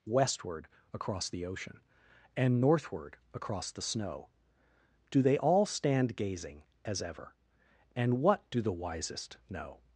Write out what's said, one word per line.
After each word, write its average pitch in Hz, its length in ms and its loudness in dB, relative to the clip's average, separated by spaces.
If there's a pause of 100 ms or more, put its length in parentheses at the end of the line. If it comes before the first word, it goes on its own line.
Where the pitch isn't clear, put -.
Westward 107 600 0 (260)
across 98 360 -6
the 87 160 -6
ocean, - 340 -10 (560)
and 123 260 4
Northward 123 580 0 (160)
across - 380 -6
the - 100 -10
snow, 92 480 -4 (800)
Do 139 120 6
they 131 160 6
all 180 280 6
stand 135 520 2
gazing, 82 480 -6 (180)
as 98 180 -4
ever, 82 320 -10 (640)
and 123 240 2
what 180 300 2
do 120 120 0
the 104 120 0
wisest 85 640 -8 (120)
know? 73 300 -10 (160)